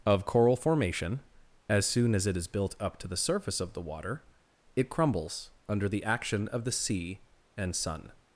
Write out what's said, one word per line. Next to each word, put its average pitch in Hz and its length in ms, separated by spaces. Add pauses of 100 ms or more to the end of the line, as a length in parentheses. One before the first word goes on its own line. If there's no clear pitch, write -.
Of 101 200
coral 120 300
formation, 123 680 (460)
as 101 160
soon 120 300
as 95 100
it 98 100
is 85 120
built 98 320
up 98 200
to - 80
the 92 100
surface - 420
of 90 140
the - 80
water 82 440 (500)
it 131 140
crumbles 104 640 (160)
under 101 220
the 101 140
action 107 440
of 120 180
the 123 60
sea 92 580 (280)
and 90 180
sun. - 380 (220)